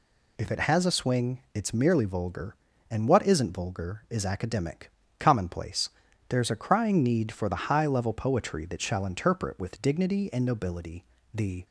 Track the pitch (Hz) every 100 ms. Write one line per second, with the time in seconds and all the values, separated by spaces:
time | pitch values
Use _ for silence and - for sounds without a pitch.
0 | _ _ _ - 110 110 - 165 180 -
1 | 131 127 123 127 _ 110 - 113 147 175
2 | 104 92 90 87 85 - _ _ _ 110
3 | 113 196 196 180 101 92 90 92 87 107
4 | - 117 98 98 117 110 85 - - _
5 | _ _ 165 123 90 - 85 - - _
6 | _ _ _ 127 117 110 - 202 226 190
7 | 123 113 110 - 104 107 - 151 156 131
8 | 113 104 139 131 - 76 82 87 - 107
9 | 98 90 175 185 - - 92 - 135 156
10 | 185 202 202 123 127 117 92 87 82 85
11 | _ _ _ 110 101 90 -